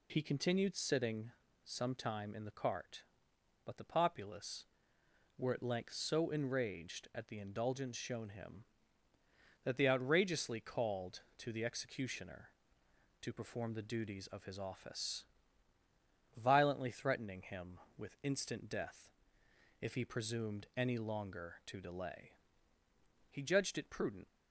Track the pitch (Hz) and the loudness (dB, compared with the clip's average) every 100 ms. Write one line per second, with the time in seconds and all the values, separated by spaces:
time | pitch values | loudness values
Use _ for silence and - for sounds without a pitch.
0 | _ 156 - 143 - 185 196 - - 139 | _ 0 2 2 4 4 4 2 2 4
1 | 117 110 113 - _ _ - - 123 127 | 4 0 -6 -12 _ _ -12 -2 0 0
2 | 123 107 104 107 107 - 123 92 - - | -2 -2 -4 -6 -8 -2 0 0 -6 -16
3 | - _ _ _ _ _ - - - 160 | -18 _ _ _ _ _ -12 -10 2 4
4 | 170 - 101 92 - - - _ _ _ | 4 2 -8 -8 -8 -10 -12 _ _ _
5 | _ _ _ - 127 117 120 120 - - | _ _ _ -2 0 2 2 0 -2 -6
6 | - 156 165 151 135 131 113 90 78 - | 2 4 4 2 2 2 0 -2 -8 -10
7 | - 120 113 107 98 107 120 131 131 117 | -8 -10 -6 -8 -4 0 0 0 -4 -4
8 | - 120 110 104 - 95 - _ _ _ | -4 -4 -4 -8 -12 -14 -18 _ _ _
9 | _ _ _ _ - _ 139 123 135 131 | _ _ _ _ -20 _ -2 4 6 6
10 | 127 165 196 156 - 113 - - 113 98 | 6 6 6 0 0 -4 -2 0 0 0
11 | 92 - - - - 110 117 - - - | -4 -10 -18 -10 -6 -2 -2 -2 -8 -4
12 | 127 - 90 - 120 _ _ _ _ _ | -2 -4 -8 -12 -16 _ _ _ _ _
13 | _ _ - - 110 120 117 110 107 117 | _ _ -8 -6 -6 -4 -2 -2 -2 -2
14 | 104 98 95 101 - 95 95 92 - - | -2 -6 -8 -8 -8 -6 -6 -6 -10 -6
15 | - - - _ _ _ _ _ _ _ | -4 -6 -10 _ _ _ _ _ _ _
16 | _ _ _ - 117 139 147 131 131 - | _ _ _ 0 8 8 8 4 -2 -2
17 | 135 131 107 92 - 95 90 90 - - | 0 0 -2 -8 -6 -8 -6 -12 -16 -12
18 | 104 - 139 135 - 113 104 104 82 - | -12 -6 -2 -2 -2 -6 -4 -4 -4 -8
19 | - _ _ _ - - - _ 113 131 | -20 _ _ _ -20 -20 -20 _ -4 -2
20 | 117 123 110 117 110 104 - - 127 120 | -2 -2 -2 -2 -2 -4 -4 0 2 2
21 | 110 107 101 95 85 - - 98 90 90 | 0 -2 -2 -6 -8 -10 -10 -8 -6 -4
22 | 87 - - - _ _ _ _ _ _ | -4 -6 -16 -20 _ _ _ _ _ _
23 | _ _ - - 135 190 190 - - - | _ _ -10 -8 6 6 6 -4 -6 -2
24 | 180 98 - _ _ | -2 -2 -14 _ _